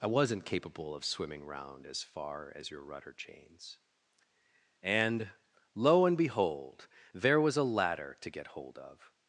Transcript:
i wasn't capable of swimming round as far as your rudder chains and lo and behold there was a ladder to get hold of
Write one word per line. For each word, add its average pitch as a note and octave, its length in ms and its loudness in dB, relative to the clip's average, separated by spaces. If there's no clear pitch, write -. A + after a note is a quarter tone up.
i G#2 40 -2
wasn't A#2 380 2
capable D#2+ 500 -4
of C#2+ 100 -10
swimming D2 400 -6
round C#2 420 -12
as C2+ 180 -8
far D2 520 -8
as - 160 -12
your D2 120 -14
rudder C#2+ 280 -12
chains - 680 -18
and A2 500 0
lo D#3 300 6
and F3 120 4
behold E2+ 720 0
there C3 260 6
was D3+ 160 4
a D3 80 4
ladder F2 560 2
to - 100 -10
get D#2 180 -10
hold C2 300 -12
of C2+ 360 -18